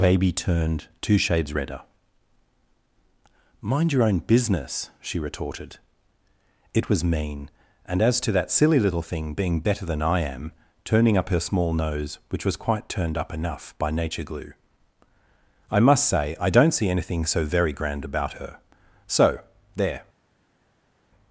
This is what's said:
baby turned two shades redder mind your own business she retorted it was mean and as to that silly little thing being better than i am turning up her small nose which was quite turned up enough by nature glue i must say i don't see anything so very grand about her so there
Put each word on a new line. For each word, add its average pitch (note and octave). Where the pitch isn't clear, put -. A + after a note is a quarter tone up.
baby F#2
turned D#2+
two G#2
shades E2
redder C#2+
mind C#3+
your C3
own G#2
business G#2
she -
retorted D2+
it A2+
was F2
mean D2+
and F2+
as A#2+
to A#2
that F#2
silly D#3
little F2
thing D#2+
being F2
better F#2
than D#2
i E2+
am C#2+
turning A2
up F2+
her F2+
small F2
nose D2+
which -
was F#2+
quite G#2+
turned D#2+
up -
enough D2+
by D2+
nature D#2+
glue C#2+
i G#2
must C3
say D#2
i F#2
don't C3
see G2+
anything F2
so E2
very D#2+
grand D2
about C#2+
her -
so G2
there E2+